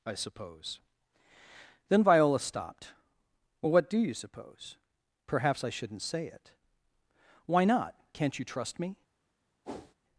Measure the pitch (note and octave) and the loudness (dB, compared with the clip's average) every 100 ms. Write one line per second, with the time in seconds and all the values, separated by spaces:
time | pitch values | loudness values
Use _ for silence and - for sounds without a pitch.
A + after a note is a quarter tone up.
0 | A2+ G2 G#2+ - F#2+ D#2+ - - _ _ | -10 -8 -10 -10 -16 -14 -14 -14 _ _
1 | _ _ _ - - - - _ _ G3+ | _ _ _ -20 -20 -20 -20 _ _ 4
2 | G3+ E3 D3 C3+ - A2+ E2+ - - - | 8 8 6 2 -4 -8 -10 -14 -20 -20
3 | _ _ _ _ _ _ D#3+ F3 E3 G#3+ | _ _ _ _ _ _ 2 2 4 0
4 | G#3 A2 - - - - - - _ _ | 0 -4 -12 -16 -18 -18 -20 -20 _ _
5 | _ _ - C3+ C#3+ C3+ A#2+ - A2+ G2+ | _ _ -4 0 0 -2 -6 -8 -10 -10
6 | - E3 D3 - _ _ _ _ _ _ | -8 -8 -8 -14 _ _ _ _ _ _
7 | _ _ _ _ - F3 F#3+ A#3+ E2+ - | _ _ _ _ 0 4 4 2 0 -10
8 | _ - D3 - C3 C3+ A#2 - F3 G3 | _ -2 -2 -2 -8 -6 -8 -8 -8 -10
9 | _ _ _ _ _ _ - - - _ | _ _ _ _ _ _ -14 -14 -16 _
10 | _ | _